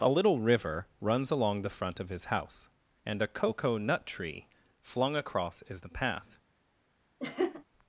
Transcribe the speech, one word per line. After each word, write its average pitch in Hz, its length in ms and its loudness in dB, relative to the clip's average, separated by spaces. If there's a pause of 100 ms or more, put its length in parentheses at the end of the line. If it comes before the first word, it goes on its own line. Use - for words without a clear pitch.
A 127 60 6
little 170 300 4
river 110 480 4 (120)
runs 123 300 2
along 107 320 2
the 101 80 -4
front 92 300 -4
of 92 100 -6
his 92 160 -8
house - 440 -4 (360)
and 107 160 -4
a 107 60 2
cocoa 147 500 0
nut 110 300 -2
tree - 400 -8 (340)
flung 135 360 0
across 92 460 -2
is 95 180 -12
the - 100 -16
path. - 500 -4 (1500)